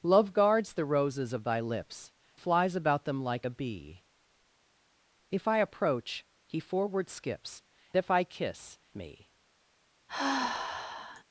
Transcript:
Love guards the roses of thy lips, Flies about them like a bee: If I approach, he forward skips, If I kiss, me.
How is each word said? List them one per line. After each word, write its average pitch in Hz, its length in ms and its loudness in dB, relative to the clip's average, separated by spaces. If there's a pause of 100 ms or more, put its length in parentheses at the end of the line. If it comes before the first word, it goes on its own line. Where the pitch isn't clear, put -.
Love 190 300 6
guards 208 400 4
the 160 120 -2
roses 139 460 0
of 117 120 -4
thy 117 160 0
lips, 113 520 -6 (240)
Flies 180 400 2
about 151 280 2
them 135 200 -2
like 123 240 -2
a 127 40 0
bee: 92 540 -8 (1300)
If 196 160 -2
I 220 120 4
approach, - 680 0 (200)
he 160 140 -4
forward 190 480 -2
skips, - 560 -10 (320)
If 185 140 2
I 180 140 4
kiss, - 560 -8 (160)
me. - 380 -14 (2000)